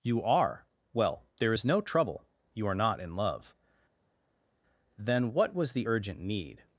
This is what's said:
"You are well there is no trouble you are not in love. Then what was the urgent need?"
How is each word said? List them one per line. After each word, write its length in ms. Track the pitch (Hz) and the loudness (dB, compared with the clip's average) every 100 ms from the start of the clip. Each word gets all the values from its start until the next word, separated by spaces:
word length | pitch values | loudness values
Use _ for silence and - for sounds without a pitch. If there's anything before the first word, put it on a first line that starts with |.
"You 200 | 120 117 | 0 0
are 420 | 95 160 98 - _ _ _ | 2 2 2 -2 _ _ _
well 340 | 117 98 69 _ _ | 0 2 0 _ _
there 160 | 113 | 0
is 140 | 110 123 | 2 2
no 160 | 190 | 0
trouble 420 | 208 165 123 - _ _ _ | 2 0 0 -4 _ _ _
you 120 | 110 104 | -4 -2
are 80 | |
not 280 | 95 110 - | 2 0 0
in 140 | 87 90 | -6 -4
love. 380 | 104 64 - _ _ _ _ _ _ _ _ _ _ _ _ _ _ - | -4 -4 -14 _ _ _ _ _ _ _ _ _ _ _ _ _ _ -8
Then 340 | 104 123 123 | 0 2 2
what 220 | 139 220 | 2 0
was 180 | 185 151 | 0 -2
the 160 | 127 117 | -2 0
urgent 320 | 113 101 82 | -2 -2 -8
need?" 460 | 92 104 73 53 _ | -6 -6 -6 -16 _